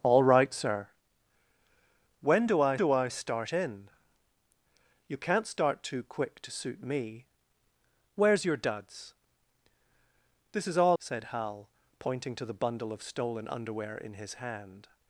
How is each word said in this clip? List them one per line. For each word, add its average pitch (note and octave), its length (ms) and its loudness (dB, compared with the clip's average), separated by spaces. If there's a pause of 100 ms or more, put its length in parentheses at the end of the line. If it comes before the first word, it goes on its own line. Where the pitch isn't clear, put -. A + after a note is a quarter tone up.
"All B2+ 200 8
right, C3 300 6
sir. G#2 340 -4 (1300)
When F#3 260 4
do G3+ 120 4
I C#3 180 4
do D3+ 120 2
I B2+ 180 4
start A2+ 440 -6
in?" A#2 380 -6 (1160)
"You C#3+ 100 -8
can't G#3 280 0
start - 360 -2
too B2+ 200 -8
quick - 400 -6
to - 80 -16
suit - 320 -10
me. B2 440 -8 (920)
Where's G#3 280 6
your E3 120 2
duds?" G#2+ 580 -6 (1400)
"This G3 140 -4
is F3 100 -2
all," F3 220 6
Said A2+ 260 -6
Hal, G#2 440 -8 (300)
pointing B2+ 380 -4
to C3 80 -10
the A2 100 -8
bundle A#2 380 -4
of G#2+ 100 -10
stolen A#2 460 -6
underwear A2 480 -8
in G#2 180 -14
his G2+ 200 -12
hand. G#2 540 -12 (200)